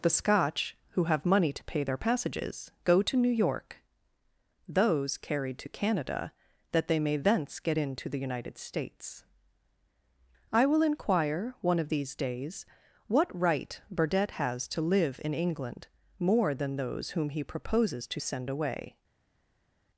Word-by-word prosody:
The 170 - +4
Scotch, 170 -2 +3 0.2
who 180 - +1
have 155 -3 +1
money 180 -4 +5
to - - -10
pay 150 -3 -2
their 135 -2 -1
passages, 240 - -2
go 180 +2 +7
to 260 - 0
New 245 0 +5
York; 225 -2 -1 0.9
those 160 -9 +2
carried 135 -4 -4
to - - -10
Canada, 205 - -2 0.4
that 165 -1 +2
they 160 -2 +2
may 150 0 +1
thence 175 0 +1
get 160 -2 -1
into 135 -4 -2
the 140 - -3
United 125 -3 -5
States. - - -7 1.3
I 235 +4 +6
will 310 +2 +5
inquire, 195 - +1
one 175 -1 +3
of 155 - -4
these 140 -3 -2
days, 135 +4 -5 0.4
what 280 - +3
right 170 -6 0
Burdett 190 +4 +1
has 125 +1 -2
to 165 - -2
live 165 -5 +2
in 150 -1 -1
England 160 -8 -3 0.3
more 195 -3 +3
than 135 0 -3
those 135 -3 -4
whom 155 -5 -1
he 150 0 -3
proposes 205 - -1
to 150 - -4
send 130 -2 -4
away. 145 +2 -4
160 Hz, 150 wpm, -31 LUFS, 140-200 Hz, 1.3 s, go